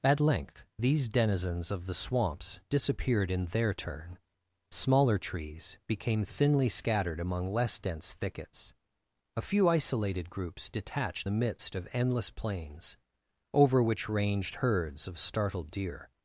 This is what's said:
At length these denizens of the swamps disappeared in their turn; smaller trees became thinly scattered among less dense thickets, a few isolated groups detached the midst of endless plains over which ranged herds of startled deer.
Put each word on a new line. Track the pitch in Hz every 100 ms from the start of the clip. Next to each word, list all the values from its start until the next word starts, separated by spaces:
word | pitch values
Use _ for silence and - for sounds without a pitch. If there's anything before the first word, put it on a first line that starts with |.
At | 139 147
length | 151 101 69 - - -
these | 123 151 123
denizens | 123 110 95 90 87 85
of | 98
the | 90
swamps | 90 - 127 95 71 - - _
disappeared | 143 - - - 113 92
in | 92
their | 90 113 113
turn; | 92 82 73 85 90 _ _ _ _ _
smaller | - - 135 135 104
trees | - 87 76 78 - -
became | - 110 - 110
thinly | 101 - 143 143 127
scattered | - - 107 87 80
among | 90 90
less | 92 110 120 -
dense | 95 82 -
thickets, | - 101 - 80 - - _ _ _ _ _ _
a | -
few | - 202 180
isolated | 165 - 120 101 92 87
groups | - 87 - -
detached | 107 - - 110 - 101
the | 104
midst | 120 - - 95
of | 87
endless | 123 127 123 -
plains | - 113 95 76 78 - - _ _ _ _ _
over | 143 143 131
which | 113 107 -
ranged | 107 104 101 95
herds | - 127 98 80 71 -
of | 85
startled | - 107 101 90 80
deer. | 98 95 69 - _